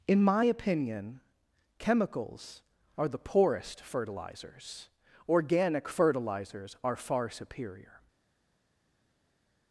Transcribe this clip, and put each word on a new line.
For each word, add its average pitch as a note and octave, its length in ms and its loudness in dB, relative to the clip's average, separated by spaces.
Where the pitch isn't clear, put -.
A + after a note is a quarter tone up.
In G3+ 160 6
my G3+ 220 4
opinion, C3+ 760 0
chemicals - 840 -2
are D3 120 0
the B2+ 100 -6
poorest E3 640 2
fertilizers; - 1080 -10
organic E3 640 2
fertilizers A2 960 0
are B2 140 -2
far B2 320 -2
superior. - 720 -12